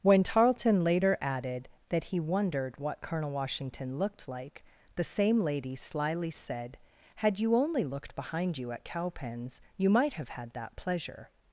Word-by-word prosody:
When 195 -1 +9
Tarleton 225 -2 +5
later 180 +3 +5
added 130 -2 -3 0.2
that 170 -2 0
he 180 - -1
wondered 160 -7 0
what 150 +1 -4
Colonel 155 -3 -3
Washington 135 -1 -4
looked 205 -3 -3
like, 130 +2 -10 0.3
the 175 - +1
same 215 +6 +3
lady 140 -5 -2
slyly 160 +3 -2
said: 120 -4 -7 0.4
"Had 215 -2 +2
you 225 +1 +4
only 275 +2 +3
looked 140 0 -7
behind 170 0 -2
you 125 -1 -5
at 120 - -8
Cowpens, 130 -9 -6 0.2
you 195 0 +4
might 250 +7 +5
have 150 -7 -8
had 120 -1 -10
that 115 -2 -9
pleasure." 180 -4 -4
165 Hz, 160 wpm, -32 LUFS, 130-195 Hz, 0.4 s, When